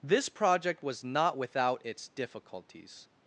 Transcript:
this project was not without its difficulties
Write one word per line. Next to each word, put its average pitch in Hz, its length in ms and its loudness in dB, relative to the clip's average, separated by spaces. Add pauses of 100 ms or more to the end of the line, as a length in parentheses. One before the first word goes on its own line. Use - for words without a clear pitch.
this 190 260 2
project 180 520 2
was 135 220 -6
not 147 340 2
without 127 480 0
its 117 240 -10
difficulties - 1000 -12 (180)